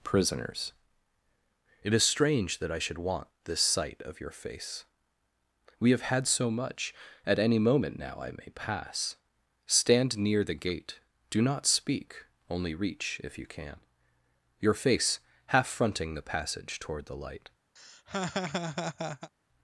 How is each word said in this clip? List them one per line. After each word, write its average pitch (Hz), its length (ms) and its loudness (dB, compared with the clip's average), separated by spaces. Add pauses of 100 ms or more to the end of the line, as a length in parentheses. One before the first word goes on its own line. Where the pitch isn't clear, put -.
PRISONERS - 680 0 (1080)
It 104 100 2
is 110 100 6
strange 143 560 2
that 82 120 -4
I 82 80 -4
should - 180 -4
want 87 300 -4 (180)
this 82 160 -2
sight 73 420 0
of - 160 -12
your 69 120 -8
face - 540 -12 (960)
we 117 100 4
have 123 140 4
had 131 240 0
so 120 240 2
much: - 420 -6 (320)
at 98 140 2
any 113 180 4
moment 110 400 2
now 67 240 -8
I 65 120 -8
may - 200 -16
pass, - 640 -6 (500)
stand 120 500 6
near 104 280 2
the 92 100 -2
gate, - 460 -6 (320)
do 107 100 4
not 135 240 2
speak - 600 0 (260)
only 87 240 -2
reach - 480 -4
if - 160 -10
you 107 80 -12
can, 73 300 -12 (840)
your 104 160 6
face - 460 2 (260)
half 131 180 6
fronting 92 480 -2
the 76 80 -6
passage - 600 -6
toward 76 260 -8
the 69 100 -10
light. 69 320 -12 (2250)